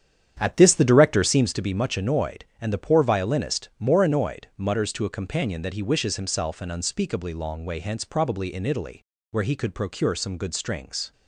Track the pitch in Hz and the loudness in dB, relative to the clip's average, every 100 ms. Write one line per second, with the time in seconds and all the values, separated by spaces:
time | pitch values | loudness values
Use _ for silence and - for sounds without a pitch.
0 | _ _ _ - 104 - 185 - 127 127 | _ _ _ -4 -4 6 6 8 6 8
1 | 156 131 - 139 113 - 98 95 127 - | 8 6 4 2 2 0 -2 -2 -2 -2
2 | 98 147 76 - - _ 113 101 - 160 | -2 -2 -2 -6 -20 _ -4 -4 4 4
3 | 123 104 95 143 76 - - _ 110 175 | 6 2 2 -2 -2 -6 -8 _ 2 4
4 | 180 147 92 50 - - 98 107 107 - | 4 2 -2 -6 -18 -6 -2 0 -2 -2
5 | 104 - 95 160 131 82 90 98 98 156 | -4 -4 -6 -4 -2 -4 -6 -6 -2 -2
6 | 107 92 95 - 80 - 90 85 87 - | -2 -4 -4 -4 -4 -6 -8 -6 -6 -4
7 | 196 90 87 80 78 80 82 82 95 110 | -4 -4 -6 -6 -6 -6 -6 -6 -6 -8
8 | - 156 151 98 92 92 104 139 71 62 | -4 -2 -2 -2 -4 -4 -4 -4 -6 -14
9 | _ _ _ 110 101 139 113 - 98 - | _ _ _ -4 -2 -2 -4 -4 -6 -2
10 | 110 87 101 90 95 - - 85 67 - | -2 -2 -6 -6 -6 -6 -6 -8 -8 -10
11 | - _ | -10 _